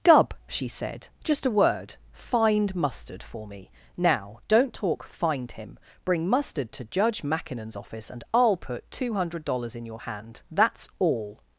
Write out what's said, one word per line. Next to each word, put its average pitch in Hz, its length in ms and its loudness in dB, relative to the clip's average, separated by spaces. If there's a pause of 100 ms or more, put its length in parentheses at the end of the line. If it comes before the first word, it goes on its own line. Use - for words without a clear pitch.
"Gubb," 269 300 8 (140)
she - 200 -4
said, 117 420 -6 (140)
"just 302 220 2
a 254 60 2
word! 120 440 2 (160)
Find 214 640 2
Mustard 147 460 -4
for 107 240 -10
me. 101 240 -14 (280)
Now, 113 500 0
don't 240 260 4
talk 170 300 -2
find 139 480 -4
him. 107 260 -14 (280)
Bring 170 220 2
Mustard 202 440 0
to - 120 -10
Judge 208 400 0
Mackinnon's 143 520 -4
office 104 340 -6
and - 140 -8 (100)
I'll 233 240 4
put - 320 -8
two 247 240 -2
hundred 175 320 -4
dollars 120 300 -2
in 117 100 -8
your 113 160 -10
hand! 110 500 -10
That's 202 380 2 (120)
all!" 113 400 0 (180)